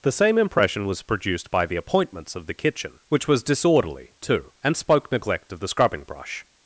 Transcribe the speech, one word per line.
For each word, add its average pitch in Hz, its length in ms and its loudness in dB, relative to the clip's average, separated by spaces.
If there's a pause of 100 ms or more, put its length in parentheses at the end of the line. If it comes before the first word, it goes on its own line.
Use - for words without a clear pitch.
The 139 80 2
same 220 280 4
impression 104 480 2
was 95 160 -4
produced 95 480 -2
by 90 160 2
the 85 80 -4
appointments - 600 -2
of 85 120 -10
the 101 80 -8
kitchen, - 440 -6 (100)
which 147 180 0
was 131 160 2
disorderly, 120 760 0
too, 92 320 -2 (120)
and 151 120 0
spoke - 360 2
neglect 101 420 -4
of 85 60 -12
the 98 80 -6
scrubbing 90 360 0
brush. - 400 -12 (220)